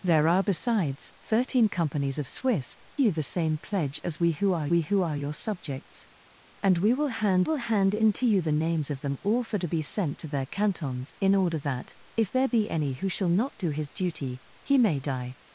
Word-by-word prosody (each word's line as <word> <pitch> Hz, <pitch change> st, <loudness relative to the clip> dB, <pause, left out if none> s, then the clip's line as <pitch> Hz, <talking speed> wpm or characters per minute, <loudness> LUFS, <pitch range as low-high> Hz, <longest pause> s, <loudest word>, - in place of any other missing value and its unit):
There 160 Hz, -4 st, +4 dB
are, 175 Hz, +3 st, +4 dB
besides, 195 Hz, -, +1 dB
thirteen 235 Hz, 0 st, +2 dB
companies 145 Hz, -6 st, -1 dB
of 145 Hz, -3 st, -3 dB
Swiss, 230 Hz, -, +1 dB, 0.2 s
you 245 Hz, -7 st, +5 dB
the 155 Hz, -2 st, -2 dB
same 160 Hz, +1 st, +1 dB
pledge 155 Hz, -5 st, -3 dB
as 165 Hz, -2 st, -2 dB
we 170 Hz, -1 st, +3 dB
who 195 Hz, +4 st, +1 dB
are 160 Hz, -4 st, -2 dB
we 170 Hz, 0 st, +3 dB
who 195 Hz, +5 st, +1 dB
are 160 Hz, -4 st, -1 dB
your 145 Hz, +1 st, -4 dB
subjects; 150 Hz, -8 st, -4 dB, 0.5 s
and 185 Hz, -3 st, +4 dB
we 210 Hz, +7 st, +3 dB
will 260 Hz, -5 st, -2 dB
hand 185 Hz, 0 st, +3 dB
will 270 Hz, -5 st, -2 dB
hand 200 Hz, -2 st, +3 dB
in 220 Hz, 0 st, +4 dB
to 255 Hz, -, +1 dB
you 205 Hz, -4 st, +4 dB
the 155 Hz, -2 st, 0 dB
names 160 Hz, -2 st, 0 dB
of 135 Hz, -2 st, -4 dB
them 140 Hz, -1 st, -3 dB
all 235 Hz, +4 st, +1 dB
for 215 Hz, -2 st, -2 dB
to 175 Hz, -2 st, -3 dB
be 165 Hz, -1 st, -1 dB
sent 155 Hz, 0 st, 0 dB
to 160 Hz, -, -6 dB
their 140 Hz, -3 st, -2 dB
cantons 150 Hz, -11 st, -2 dB
in 195 Hz, 0 st, +4 dB
order 175 Hz, -4 st, +1 dB
that, 135 Hz, -3 st, -5 dB, 0.2 s
if 225 Hz, -4 st, +1 dB
there 260 Hz, +1 st, +2 dB
be 220 Hz, -4 st, +1 dB
any 145 Hz, -5 st, -1 dB
who 195 Hz, +9 st, -3 dB
shall 185 Hz, -1 st, 0 dB
not 220 Hz, +11 st, +1 dB
do 175 Hz, -6 st, -1 dB
his 150 Hz, 0 st, -3 dB
duty, 140 Hz, -9 st, -3 dB, 0.2 s
he 280 Hz, -, +3 dB
may 210 Hz, -, +3 dB
die. 130 Hz, -2 st, -5 dB
175 Hz, 220 wpm, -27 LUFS, 150-210 Hz, 0.5 s, you